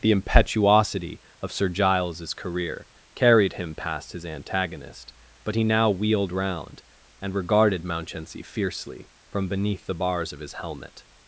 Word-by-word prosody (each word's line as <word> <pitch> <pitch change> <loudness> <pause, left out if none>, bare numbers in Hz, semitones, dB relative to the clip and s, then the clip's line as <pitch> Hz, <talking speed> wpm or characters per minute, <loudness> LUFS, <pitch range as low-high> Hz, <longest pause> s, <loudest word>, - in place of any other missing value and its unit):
The 110 - +5
impetuosity 100 -2 +4 0.2
of - - -6
Sir 100 - 0
Giles's 90 -3 +1
career 90 -1 -6 0.3
carried 115 -5 +6
him 80 -3 -7
past - - -6
his 85 -1 -10
antagonist, 85 +3 -6 0.3
but 105 - -4
he 115 - +2
now 110 0 +4
wheeled 100 -1 +1
round, 95 -1 -4 0.4
and 100 0 -5
regarded 100 -1 +3
Mounchensey 85 -2 -7
fiercely - - -6 0.2
from 100 -1 -3
beneath 100 +1 -2
the 95 - -4
bars 90 -1 -2
of 75 - -14
his 75 -2 -10
helmet. - - -10
95 Hz, 145 wpm, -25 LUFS, 85-105 Hz, 0.4 s, carried